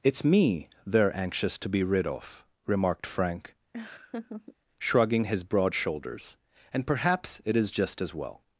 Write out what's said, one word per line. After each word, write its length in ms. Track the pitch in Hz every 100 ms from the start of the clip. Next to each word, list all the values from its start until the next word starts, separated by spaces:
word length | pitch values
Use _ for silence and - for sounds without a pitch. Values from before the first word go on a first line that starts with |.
"It's 220 | 143 -
me 420 | 147 196 151 85 - _
they're 320 | - 110 101
anxious 440 | 92 92 - 98 -
to 100 | 101
be 140 | 98
rid 240 | 92 95 80
of," 360 | 65 - - _ _
remarked 400 | - 98 92 82
Frank, 480 | - - 90 87 - _ _ 233 226 - - 233 - 220 - - _ _
shrugging 460 | - 127 113 117 104
his 180 | 104
broad 300 | 90 104 95
shoulders, 640 | - 92 76 58 58 - - _ _ _
"and 160 | 131 131
perhaps 540 | 135 175 180 - -
it 140 | - 113
is 120 | 104
just 320 | - 92 -
as 120 | 87
well." 300 | 80 65 50 _